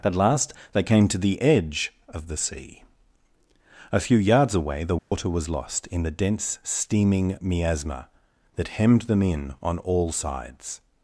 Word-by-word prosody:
At 105 -3 +1
last 95 +3 +3 0.2
they - - +2
came 105 -2 +6
to 100 - -1
the 95 +1 -1
edge 105 - +2 0.2
of 80 -1 -12
the 80 -2 -8
sea. - - -5 1.1
A - - +3
few 120 - +4
yards 115 +3 +4
away 75 -3 -2
the 85 +1 -1
water 85 - -4
was 85 -3 -3
lost - - -4
in 85 -2 -4
the 80 - -3
dense 100 +7 -2
steaming 100 -3 +1
miasma 85 -7 -3 0.5
that - - -6
hemmed 115 +1 +6
them 110 -4 +2
in 75 -8 -2
on 85 0 -3
all 90 -1 -1
sides. - - -6
90 Hz, 165 wpm, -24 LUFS, 80-105 Hz, 1.1 s, came